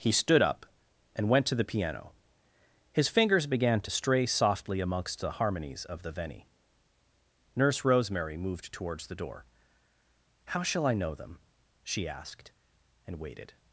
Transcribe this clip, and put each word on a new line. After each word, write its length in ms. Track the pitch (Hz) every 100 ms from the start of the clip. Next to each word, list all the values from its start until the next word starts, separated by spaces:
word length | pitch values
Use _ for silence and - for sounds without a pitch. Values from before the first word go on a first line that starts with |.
He 100 | 117
stood 300 | - - 160
up, 240 | 87 - - _ _ _ _
and 140 | - 104
went 160 | 131
to 80 | 135
the 100 | 120
piano. 500 | 107 110 85 58 50 _ _ _ _ _ _ _ _
His 160 | - 143
fingers 380 | - 220 196
began 360 | 147 131 123 110
to 100 | -
stray 380 | - - 131 123
softly 520 | - 104 98 - 95
amongst 400 | 90 90 90 -
the 120 | 87
harmonies 520 | - 110 90 73 65
of 200 | - 85
the 100 | 85
Veni. 340 | 78 80 53 _ _ _ _ _ _ _ _ _ _ _
Nurse 300 | - 139 135
Rosemary 540 | 135 127 104 92 80 78
moved 340 | 95 87 -
towards 360 | - 87 80 -
the 100 | 87
door. 280 | 78 55 - _ _ _ _ _ _ _ _ _
"How 180 | - 175
shall 240 | 180 180 143
I 60 |
know 220 | 107 82
them?" 260 | 73 62 82 _ _ _ _
she 240 | - - 80
asked, 460 | 69 78 - - _ _ _ _ _ -
and 100 | 85
waited. 360 | 78 50 - _ _